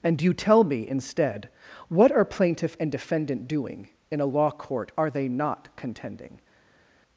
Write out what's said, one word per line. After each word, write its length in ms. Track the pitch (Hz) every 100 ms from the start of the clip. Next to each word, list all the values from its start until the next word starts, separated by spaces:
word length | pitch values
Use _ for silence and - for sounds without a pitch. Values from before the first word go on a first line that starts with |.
And 180 | 175 156
you 120 | 175
tell 300 | 175 - 220
me, 240 | 190 127 123
instead, 600 | 135 - - 143 104 101 _ - - -
what 240 | 165 254
are 140 | 277
plaintiff 500 | 196 - 180 165 170 -
and 120 | 156
defendant 560 | 131 - 165 147 127 127
doing 420 | 151 113 - 98 _ _
in 80 | 151
a 60 |
law 260 | 143 143 151
court 400 | 143 - 127 101 -
are 120 | 156
they 180 | 139 135
not 420 | 123 151 107 -
contending? 640 | - 131 107 107 92 - - _ _ _ _ _ _ _